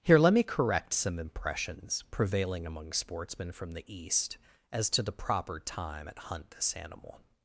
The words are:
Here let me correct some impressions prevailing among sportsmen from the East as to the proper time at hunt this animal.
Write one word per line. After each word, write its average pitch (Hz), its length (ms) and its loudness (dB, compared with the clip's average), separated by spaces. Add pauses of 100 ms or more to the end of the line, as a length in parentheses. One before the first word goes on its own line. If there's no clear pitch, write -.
Here 165 140 10
let 165 160 10
me 233 80 8
correct 107 520 0
some 87 260 -2
impressions - 880 -6
prevailing 95 560 0
among 80 260 -8
sportsmen 87 600 -6
from 85 220 -10
the 85 120 -10
East - 520 -4 (340)
as 113 200 -2
to - 100 2
the 104 100 -2
proper 90 480 -4
time 76 500 -8
at - 120 -14
hunt - 340 -10
this - 220 -4
animal. - 480 -14 (240)